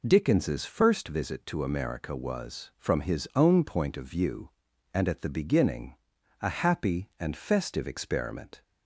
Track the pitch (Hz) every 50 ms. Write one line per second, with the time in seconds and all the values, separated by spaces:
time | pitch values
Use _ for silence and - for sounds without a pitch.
0 | - 117 175 208 202 - 110 87 - - 73 69 - - - - 226 226 220 -
1 | - - 73 78 69 - - - _ - - 78 69 67 73 71 65 58 60 60
2 | - - 73 65 64 64 62 62 60 58 - - - - _ _ _ - 87 76
3 | 69 90 87 73 - - _ 127 151 170 180 180 156 - - 87 76 71 - 71
4 | 65 67 76 85 92 76 57 - - - _ _ _ _ _ _ _ _ - 95
5 | 95 90 82 - - 78 67 80 76 80 131 165 147 85 60 60 58 67 69 _
6 | _ _ _ _ _ _ _ _ 104 98 - - - 175 175 - - 101 87 87
7 | 101 _ _ _ 85 78 73 - - - 208 202 - - - 78 64 69 65 -
8 | - _ 78 67 60 57 55 - - 73 - - _ _ _ _ _